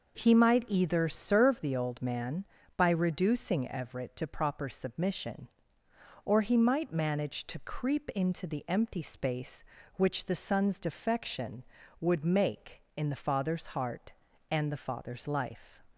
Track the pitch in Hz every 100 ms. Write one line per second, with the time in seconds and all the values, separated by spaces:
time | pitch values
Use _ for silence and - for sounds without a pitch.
0 | _ - 233 233 233 240 240 190 180 170
1 | 165 - - 208 254 240 147 127 123 123
2 | 123 120 120 160 - _ - - 175 165
3 | 170 151 190 240 - 156 123 127 123 127
4 | 127 - 151 - 151 - 139 - 127 -
5 | 185 - 117 - - _ _ _ _ _
6 | - - - 208 208 240 233 285 311 165
7 | 156 151 151 - - 156 - - 254 294
8 | - 202 185 180 165 147 - 190 226 175
9 | - - 131 123 - - - - - -
10 | 190 - - 180 - 196 202 185 170 -
11 | - 233 - - 117 123 - - - -
12 | 165 170 156 190 170 104 - - _ -
13 | 151 143 - 139 139 165 - - 127 -
14 | - - _ _ _ 156 151 147 - 123
15 | - 120 - 143 123 - - - -